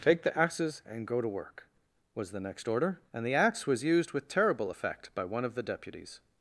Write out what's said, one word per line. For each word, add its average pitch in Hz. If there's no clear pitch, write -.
"Take 165
the -
axes 165
and 110
go 120
to 117
work," 98
was 98
the 101
next 95
order; 156
and 117
the 127
axe 208
was 123
used 165
with 139
terrible 143
effect -
by 95
one 110
of 120
the 123
deputies. 87